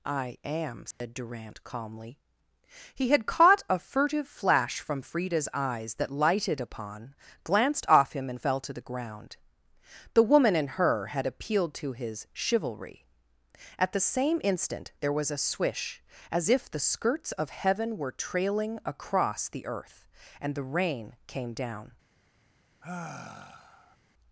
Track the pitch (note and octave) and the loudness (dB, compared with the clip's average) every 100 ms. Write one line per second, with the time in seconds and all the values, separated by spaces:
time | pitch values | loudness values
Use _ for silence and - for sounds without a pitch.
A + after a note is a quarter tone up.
0 | - C#3+ B2+ A#2 - D#3 D3+ A#2 A2+ - | -4 -4 -4 -8 -6 -4 -4 -8 -14 -10
1 | A#2+ A#2+ A#2 A#2 A2 - - A#2+ A2 A2 | -10 -8 -10 -10 -12 -16 -10 -8 -8 -10
2 | A2+ C#3 _ _ _ _ _ - - - | -12 -16 _ _ _ _ _ -20 -20 -4
3 | B3+ C#4+ G#3+ - E4+ G4+ - F#3 - C4+ | 2 2 2 6 8 8 4 -2 0 0
4 | C#4+ D4+ C4+ - G3 C#3+ B2 - - C#3 | 2 0 -4 -2 4 4 4 -6 -4 -4
5 | - E3 F#3 E3 C#3+ C#3 C3+ A#2 A2+ - | -4 -4 0 0 0 -2 -2 -2 -6 -4
6 | - C#3+ D#3 G3 G3 C#3 A#2+ - G#2 G#2 | -4 2 2 4 0 -2 -4 -8 -10 -10
7 | B2 - - - - G3+ C4 D4 - D3+ | -14 -20 -20 -16 0 2 4 0 8 8
8 | C#3 C#3+ C3 B2 C#3+ C3+ - C3 - B2 | 8 -2 -6 -2 0 -2 -4 -10 -8 -8
9 | A#2 G#2+ G#2 - _ _ _ _ - - | -8 -12 -14 -20 _ _ _ _ -20 -20
10 | - - A3 D4 B3 E3+ C#3 - E3+ A2 | 4 4 8 8 8 4 0 2 2 2
11 | G#2 C#3 E3+ - - G#3 E3+ - C#3+ A#2+ | -2 -2 -4 -6 -2 0 0 -4 -8 -6
12 | A#2 A2 - - - A#3 D3+ G#2 F#2 - | -6 -8 -12 -6 0 0 0 -6 -12 -14
13 | _ _ _ _ _ - - - F#3 G3 | _ _ _ _ _ -20 -20 -2 0 2
14 | - B3+ C#4+ E4+ G3+ F3+ - - - _ | 0 2 2 2 2 0 -2 -6 -8 _
15 | C#3+ D3 D3 C#3+ - - D#3+ G#2 - - | -2 0 -2 -2 -4 0 -2 -2 -8 -10
16 | _ - - F3 E3+ C4 - D3+ - - | _ -20 -4 0 2 2 0 -2 -2 0
17 | A3+ D4 - - D#3 - F#3+ F#3+ A3+ G#3 | -2 -2 -6 -6 -6 0 0 0 -2 -4
18 | C3+ - - F3+ F#3+ G#3 G#3+ A3+ - - | -6 -6 -4 0 0 0 -2 -6 -8 -8
19 | - G3 B2 A2 - C3 - A#2 - - | -2 2 2 -2 -6 -8 -6 -6 -8 -20
20 | _ - - - D3 C#3+ C3 D#3 F#3 B2+ | _ -20 -20 -8 -4 -4 -2 -2 0 -2
21 | G#2+ A#2+ - C3+ B2 A2+ A#2+ G#2+ A2 - | -8 -16 -10 -8 -6 -6 -6 -8 -12 -20
22 | _ _ _ _ _ _ _ _ E3+ F3+ | _ _ _ _ _ _ _ _ -14 -12
23 | D#3+ C#3+ - G2+ F#2+ - - - _ _ | -10 -12 -14 -16 -20 -20 -20 -20 _ _
24 | _ _ _ | _ _ _